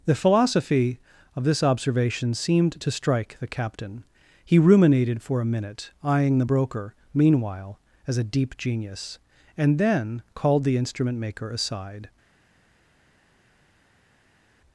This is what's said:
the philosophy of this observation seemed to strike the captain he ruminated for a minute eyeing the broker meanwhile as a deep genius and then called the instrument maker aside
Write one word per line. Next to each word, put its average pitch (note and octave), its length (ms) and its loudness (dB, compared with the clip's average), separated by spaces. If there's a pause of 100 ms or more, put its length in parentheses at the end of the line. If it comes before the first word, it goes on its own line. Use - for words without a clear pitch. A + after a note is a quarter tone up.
the D3+ 100 2
philosophy E3 840 2 (360)
of B2+ 80 -4
this D3 180 0
observation B2 720 0
seemed E3+ 480 0
to - 120 -4
strike - 500 -4
the A#2+ 60 -8
captain A2+ 580 -10 (400)
he E3+ 120 4
ruminated D3 640 6
for B2+ 200 -4
a A#2 100 -2
minute G#2+ 400 -8 (140)
eyeing C#3+ 340 2
the B2+ 60 2
broker B2 500 -2 (220)
meanwhile A2 640 0 (280)
as B2 120 -2
a A#2 60 -2
deep C3 340 -4
genius A2 580 -8 (400)
and D3 220 2
then B2 420 0 (140)
called C#3+ 300 0
the C3+ 120 2
instrument B2 400 -2
maker A2 320 -8
aside G#2 600 -10 (2750)